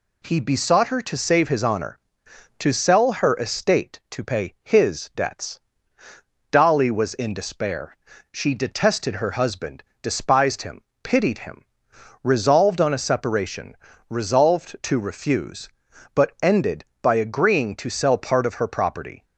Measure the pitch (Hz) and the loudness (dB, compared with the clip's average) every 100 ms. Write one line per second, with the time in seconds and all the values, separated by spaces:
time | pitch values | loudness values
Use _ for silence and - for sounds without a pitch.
0 | _ _ - 165 107 135 - 175 233 254 | _ _ -4 -4 0 -2 2 2 2 -4
1 | - 147 - 170 156 123 117 101 64 - | -6 -8 2 2 2 0 0 -2 -6 -14
2 | _ _ _ - _ _ 147 131 - 185 | _ _ _ -20 _ _ -2 0 4 4
3 | 247 208 165 - 113 - - 165 - - | 4 2 0 0 -4 -4 2 0 0 -18
4 | _ - 117 113 90 _ - 220 131 78 | _ -12 -4 -4 -4 _ 2 4 4 -2
5 | - - 90 - - - _ _ _ _ | -10 -6 -6 -6 -14 -14 _ _ _ _
6 | - - _ _ _ 143 165 151 127 110 | -20 -20 _ _ _ 4 4 4 0 0
7 | 107 - 117 95 - - 104 82 71 _ | -2 -4 -6 -6 -10 -8 -6 -6 -10 _
8 | _ - _ - 147 123 131 - 214 202 | _ -20 _ -4 -4 -2 -6 0 0 0
9 | - 98 107 117 127 92 78 67 _ _ | -6 -4 -6 -2 -4 -4 -12 -12 _ _
10 | 110 - - 135 139 - 90 - _ _ | -8 -6 2 2 2 -2 -12 -14 _ _
11 | - 262 190 107 - - _ _ _ - | 0 0 0 -4 -12 -18 _ _ _ -20
12 | - _ 123 127 101 151 202 180 156 135 | -20 _ 0 2 4 6 4 2 0 0
13 | - 131 123 110 92 - 55 - - - | -2 -2 0 -2 -4 -10 -14 -20 -20 -20
14 | _ 117 98 127 151 175 - - - 135 | _ -6 0 4 4 2 -4 -14 -2 -2
15 | 98 - 147 123 62 - - _ _ - | -2 -6 -2 -2 -2 -14 -18 _ _ -20
16 | - - 139 _ 170 202 110 78 - _ | -4 0 0 _ 2 2 0 -4 -12 _
17 | 127 117 110 110 196 185 113 95 117 - | 2 2 0 0 2 2 -2 -6 -8 -2
18 | 139 123 - 127 120 - 113 - 90 - | 0 0 2 0 0 -4 -6 -2 -2 -4
19 | - - _ | -14 -16 _